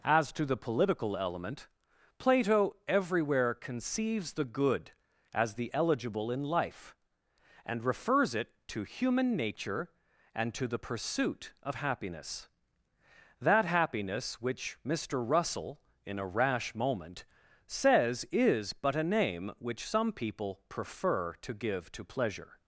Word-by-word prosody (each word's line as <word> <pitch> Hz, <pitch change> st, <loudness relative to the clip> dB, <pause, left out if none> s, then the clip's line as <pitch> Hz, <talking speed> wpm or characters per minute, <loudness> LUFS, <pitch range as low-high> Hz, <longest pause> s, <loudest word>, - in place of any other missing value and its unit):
As 155 Hz, 0 st, +5 dB
to 155 Hz, -, -1 dB
the 135 Hz, -2 st, 0 dB
political 115 Hz, -, +1 dB
element, 90 Hz, -2 st, -5 dB, 0.5 s
Plato 220 Hz, -6 st, +5 dB
everywhere 160 Hz, -10 st, +3 dB
conceives 195 Hz, -, -3 dB
the 155 Hz, -, -1 dB
good 135 Hz, +3 st, 0 dB, 0.4 s
as 110 Hz, -1 st, +1 dB
the 120 Hz, -1 st, -4 dB
eligible 120 Hz, -9 st, +1 dB
in 130 Hz, +3 st, -2 dB
life, 165 Hz, +4 st, -2 dB, 0.7 s
and 115 Hz, 0 st, -4 dB
refers 255 Hz, -, +3 dB
it -, -, -2 dB, 0.2 s
to -, -, -5 dB
human 255 Hz, -1 st, +2 dB
nature 110 Hz, -, -3 dB, 0.4 s
and 115 Hz, 0 st, -2 dB
to 130 Hz, -, -2 dB
the 120 Hz, -1 st, -3 dB
pursuit 120 Hz, -, -3 dB
of -, -, -4 dB
happiness -, -, -4 dB, 0.9 s
that 220 Hz, +1 st, +7 dB
happiness 125 Hz, -, 0 dB
which 130 Hz, +2 st, -3 dB
Mister 145 Hz, -2 st, -2 dB
Russell, 150 Hz, +1 st, 0 dB, 0.2 s
in 100 Hz, 0 st, -6 dB
a 95 Hz, -, -3 dB
rash 125 Hz, +5 st, +1 dB
moment, 110 Hz, -8 st, -3 dB, 0.5 s
says 125 Hz, -, +5 dB
is 110 Hz, -, +4 dB
but 140 Hz, +1 st, 0 dB
a 155 Hz, -, +2 dB
name 105 Hz, -, +1 dB
which 120 Hz, -2 st, -5 dB
some 220 Hz, +1 st, +2 dB
people 105 Hz, -, -6 dB
prefer 85 Hz, -2 st, -2 dB
to 125 Hz, +10 st, -8 dB
give 100 Hz, -6 st, -4 dB
to -, -, -9 dB
pleasure. -, -, -4 dB
130 Hz, 130 wpm, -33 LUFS, 110-170 Hz, 0.9 s, that